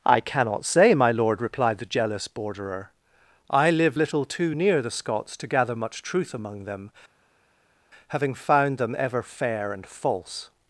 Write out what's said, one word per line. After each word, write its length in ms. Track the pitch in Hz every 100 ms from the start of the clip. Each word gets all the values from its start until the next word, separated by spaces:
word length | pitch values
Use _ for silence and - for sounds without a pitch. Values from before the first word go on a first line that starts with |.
"I 140 | - 123
cannot 460 | - 143 117 101
say, 300 | - 170 220
my 160 | 156 120
lord," 300 | 117 113 104
replied 360 | 117 - 120 107
the 80 |
jealous 420 | 98 127 110 104 -
Borderer. 640 | - 107 98 98 95 101 _ _ _ _ _ _
"I 180 | 139 160
live 300 | 160 165 143
little 280 | 151 151
too 300 | 135 - 170
near 300 | 151 196 165
the 100 | 117
Scots 460 | - - 110 - -
to 100 | 120
gather 260 | 135 120
much 280 | 117 113 -
truth 320 | - 185 175
among 320 | 123 104 104 98
them, 260 | 101 98 _ - _ _ _ _ _ _ _ _ - _
having 260 | 151 143
found 460 | 123 - 143 139 135
them 160 | 117 127
ever 240 | 131 123
fair 520 | - - 127 110 101
and 120 | 101
false. 640 | 95 - 147 95 - - - _